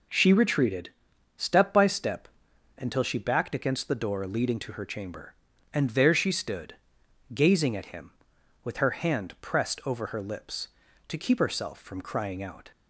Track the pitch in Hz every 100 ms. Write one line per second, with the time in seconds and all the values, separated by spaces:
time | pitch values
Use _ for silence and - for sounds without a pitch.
0 | _ - 185 196 233 - 120 92 - _
1 | _ _ _ _ - 180 196 208 196 -
2 | 110 90 - _ _ _ _ - 123 131
3 | 120 120 113 139 175 139 135 131 - 120
4 | 110 98 95 110 123 113 - - 98 -
5 | 95 82 - _ _ _ _ 151 135 117
6 | 143 170 - - - 92 76 - _ _
7 | _ _ _ 120 156 190 147 101 - 85
8 | 76 _ _ _ _ _ 127 - 135 -
9 | 170 127 92 - - 156 - - 143 120
10 | 107 110 98 107 - - - _ _ _
11 | - 156 - 247 147 - 92 - - 95
12 | - 123 101 92 95 - - _